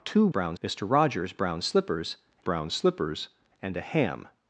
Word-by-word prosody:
Two 215 -1 +5
brown, 90 - -1
Mister - - -4
Rogers' 130 - +3
brown 90 -3 -2
slippers 90 - +1 0.2
brown 80 -3 -2
slippers, 130 - 0 0.4
and 95 -2 -5
a 90 - -4
ham. - - 0
90 Hz, 145 wpm, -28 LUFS, -, 0.4 s, Two